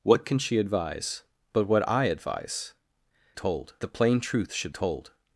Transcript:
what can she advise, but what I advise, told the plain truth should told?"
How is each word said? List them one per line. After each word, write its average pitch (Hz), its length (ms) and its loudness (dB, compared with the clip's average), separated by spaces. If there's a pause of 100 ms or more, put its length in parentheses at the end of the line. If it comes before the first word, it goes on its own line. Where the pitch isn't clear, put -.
what 117 220 6
can 135 140 0
she 123 180 -2
advise, 95 640 -4 (300)
but 107 140 2
what 107 200 4
I 127 180 2
advise, - 680 -6 (580)
told - 500 -4
the - 60 -6
plain 120 320 4
truth 117 340 -2
should - 180 -6
told?" 73 420 -4 (240)